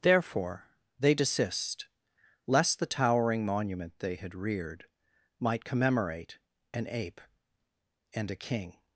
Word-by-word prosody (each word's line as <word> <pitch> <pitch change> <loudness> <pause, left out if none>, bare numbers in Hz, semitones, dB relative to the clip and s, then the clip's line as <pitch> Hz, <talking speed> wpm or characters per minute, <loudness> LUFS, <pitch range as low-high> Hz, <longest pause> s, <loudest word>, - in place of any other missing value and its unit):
Therefore, 170 - +4 0.3
they 145 +3 +7
desist; 145 -2 0 0.6
lest - - +5
the - - +1
towering 115 -3 +3
monument 95 -4 -3
they 90 - -3
had 95 -1 -11
reared, 90 -5 -5 0.5
might 115 -1 0
commemorate 120 -11 0 0.3
an - - -4
ape, - - -6 0.9
and 110 -3 -4
a 100 - -4
king. 95 -2 -6
105 Hz, 115 wpm, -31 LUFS, 90-120 Hz, 0.9 s, they